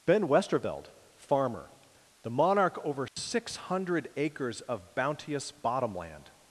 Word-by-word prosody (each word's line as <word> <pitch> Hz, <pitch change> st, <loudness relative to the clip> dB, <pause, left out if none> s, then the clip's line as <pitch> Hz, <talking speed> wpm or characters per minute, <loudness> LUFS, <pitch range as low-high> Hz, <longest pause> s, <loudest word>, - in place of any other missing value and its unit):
Ben -, -, +6 dB
Westerveld, -, -, +2 dB, 0.3 s
farmer, 135 Hz, -5 st, 0 dB, 0.5 s
the 115 Hz, -, -6 dB
monarch 180 Hz, +7 st, +4 dB
over 140 Hz, -3 st, -2 dB
six 235 Hz, -, -3 dB
hundred 180 Hz, -3 st, -2 dB
acres 140 Hz, -7 st, -2 dB
of 100 Hz, -6 st, -7 dB
bounteous 145 Hz, -1 st, -2 dB
bottomland. 90 Hz, -, -3 dB
140 Hz, 110 wpm, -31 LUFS, 120-155 Hz, 0.5 s, Ben